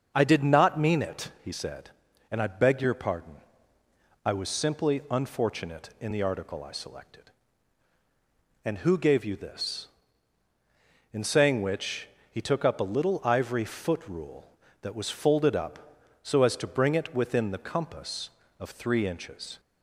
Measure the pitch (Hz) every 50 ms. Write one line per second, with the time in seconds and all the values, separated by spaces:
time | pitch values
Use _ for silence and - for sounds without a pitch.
0 | _ _ _ 139 139 131 160 147 139 143 143 143 170 190 - 156 151 156 170 151
1 | 107 82 76 - - - - _ _ 95 87 - - 80 71 67 - - _ _
2 | _ _ _ _ _ _ 110 110 110 104 92 - 123 131 135 131 131 127 117 -
3 | - 107 90 85 - 82 73 - _ _ _ _ _ _ _ _ _ _ _ _
4 | _ _ _ _ _ 110 104 98 95 - - - - 151 151 151 165 151 143 135
5 | 139 - 123 127 139 - - - 120 104 - - - 85 82 78 - - _ _
6 | 113 107 104 104 98 95 95 90 82 - 87 76 71 71 - - - - - -
7 | - _ - - _ _ _ _ _ _ _ _ _ _ _ _ _ _ _ _
8 | _ _ _ _ _ _ _ _ _ _ _ _ _ 113 107 95 117 160 185 170
9 | 143 151 143 120 - 107 98 90 95 82 - - - - - - - _ _ _
10 | _ _ _ _ _ _ _ _ _ _ _ _ _ _ _ _ _ _ _ _
11 | _ _ - 107 107 - - 156 143 143 135 113 98 98 98 - - - - -
12 | - - _ _ _ _ _ 113 - - 143 127 - 131 117 - 104 95 104 131
13 | 156 190 196 170 - 120 120 131 127 113 123 120 107 - - - - - 165 -
14 | - 107 90 82 76 69 65 67 - - _ _ _ _ _ _ - 101 107 110
15 | 101 - - - - 151 151 151 147 147 107 90 80 76 - - - - - _
16 | _ _ _ _ _ - - 139 127 120 - - - - - 131 131 143 151 165
17 | 151 - - 123 120 - - 120 113 101 95 95 - - - 170 165 - - 78
18 | - - - - - - _ _ _ _ _ _ 95 - - - - 120 120 117
19 | 107 92 87 80 - - 69 - - - - - _ _ _ _